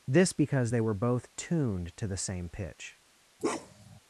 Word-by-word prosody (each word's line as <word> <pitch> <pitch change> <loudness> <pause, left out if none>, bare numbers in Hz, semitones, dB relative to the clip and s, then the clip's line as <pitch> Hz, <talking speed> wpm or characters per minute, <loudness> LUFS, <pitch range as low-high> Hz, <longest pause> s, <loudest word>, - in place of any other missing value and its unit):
This 175 +7 +7
because 135 -6 +2
they 120 -1 +3
were 110 0 +2
both 120 +4 0
tuned 105 - -1
to 115 - -4
the 100 0 -4
same 90 -3 -3
pitch. 85 - -10
115 Hz, 145 wpm, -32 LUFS, 95-135 Hz, -, This